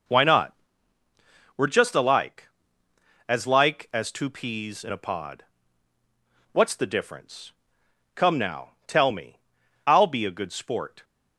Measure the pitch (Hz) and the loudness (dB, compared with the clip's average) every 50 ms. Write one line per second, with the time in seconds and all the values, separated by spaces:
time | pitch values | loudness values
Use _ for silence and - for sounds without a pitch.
0 | _ _ 123 127 139 160 156 117 76 - _ _ _ _ _ _ _ _ _ _ | _ _ 4 4 6 6 4 4 2 -2 _ _ _ _ _ _ _ _ _ _
1 | _ _ _ _ _ _ _ _ _ _ _ - 135 143 - 233 240 226 - 151 | _ _ _ _ _ _ _ _ _ _ _ -4 -4 2 2 2 2 2 0 0
2 | 123 127 135 123 76 65 _ - _ _ _ _ _ _ _ _ _ _ _ _ | 2 2 2 2 0 -4 _ -20 _ _ _ _ _ _ _ _ _ _ _ _
3 | _ _ _ _ _ - 120 120 104 127 131 135 143 156 151 - - _ - 113 | _ _ _ _ _ -4 -4 -4 0 2 4 4 4 4 2 -4 -14 _ -6 -6
4 | 110 - - - 147 131 - - - 120 113 110 107 107 104 - - 113 101 95 | -6 -6 -8 -8 -8 -8 -8 -8 -10 -8 -8 -8 -8 -10 -12 -12 -10 -10 -10 -8
5 | - - 95 82 76 69 69 - _ _ _ _ _ _ _ _ _ _ _ _ | -6 -8 -8 -8 -8 -12 -16 -18 _ _ _ _ _ _ _ _ _ _ _ _
6 | _ _ _ _ _ _ _ _ _ _ _ 165 226 - - _ 131 98 - 98 | _ _ _ _ _ _ _ _ _ _ _ 2 2 2 0 _ -6 -2 -2 -4
7 | - - 78 67 - _ - - - - _ _ _ _ _ _ _ _ _ _ | -4 -6 -16 -20 -18 _ -20 -20 -20 -20 _ _ _ _ _ _ _ _ _ _
8 | _ _ _ - 180 180 165 135 107 90 80 67 65 _ _ _ _ - - 160 | _ _ _ 0 2 2 2 2 -2 -2 -2 -6 -12 _ _ _ _ 0 2 2
9 | 139 135 110 87 69 60 _ _ _ _ _ _ _ _ _ _ _ 143 151 180 | 2 2 0 -4 -12 -16 _ _ _ _ _ _ _ _ _ _ _ 4 4 4
10 | 208 175 139 120 107 98 87 101 101 87 - - - - 123 98 76 - _ - | 4 2 0 -4 -4 -4 -6 -6 -10 -8 -8 -14 -8 -6 -6 -6 -6 -10 _ -20
11 | _ _ _ _ _ _ _ | _ _ _ _ _ _ _